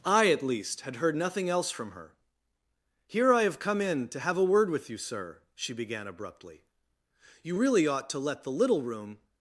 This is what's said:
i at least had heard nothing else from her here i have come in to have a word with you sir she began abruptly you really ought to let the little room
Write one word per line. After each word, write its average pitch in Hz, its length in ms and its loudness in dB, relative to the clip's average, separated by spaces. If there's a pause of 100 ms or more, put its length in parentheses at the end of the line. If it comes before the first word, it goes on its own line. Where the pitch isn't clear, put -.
i 202 280 4
at 139 100 4
least 123 400 -4
had 131 140 -10
heard 151 200 0
nothing 180 360 -2
else 175 220 0
from 110 200 -10
her 85 240 -18 (880)
here 247 280 4
i 233 100 6
have 175 160 0
come 202 220 -2
in 156 280 0
to 143 100 -8
have 170 180 -2
a 190 60 4
word 196 260 4
with 151 200 -4
you 113 80 -10
sir 92 440 -10 (140)
she - 180 -8
began 110 340 -8
abruptly 90 560 -14 (800)
you 175 160 -4
really 226 300 4
ought 139 240 -2
to 147 80 -4
let 139 240 -4
the 135 80 -6
little 185 320 2
room 107 340 -8 (240)